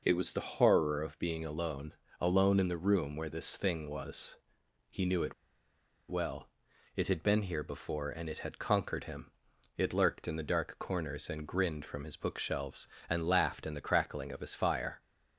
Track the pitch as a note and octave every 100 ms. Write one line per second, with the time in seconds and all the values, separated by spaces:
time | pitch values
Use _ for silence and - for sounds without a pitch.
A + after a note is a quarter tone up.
0 | F#2 F2 F2+ F#2+ - - A#2+ F#2 D2+ D2
1 | D#2 - E2+ E2 D#2+ D#2 E2 D2 D2+ -
2 | _ - F2+ F#2+ G2 G2 F#2 E2+ F#2 G2
3 | D2 D2 D#2+ D#2+ - - G2 E2 D2+ D2
4 | D2 - - - _ _ _ _ _ -
5 | F#2 F2+ D2+ - _ _ _ _ _ _
6 | - F2 E2 C2+ - _ _ _ _ -
7 | F2+ F2 G#2 G#2+ G2 D#2+ D2+ C#2+ - D2+
8 | D2 E2 E2 D#2 D#2+ - - G#2 - D#2
9 | - D2 - _ _ _ - - F#2 F#2
10 | F2+ - - D#2+ D2+ F2 D#2 - - F2+
11 | D2+ C#2+ - D#2 D2+ F#2 F#2 D2+ - D2
12 | D2+ - F#2 - - C#2+ C#2 - - -
13 | - E2+ E2 F#2 D#2 - D#2+ D2+ - F2
14 | D2+ D2 C#2+ - D2+ - F2+ C#2 - -
15 | _ _ _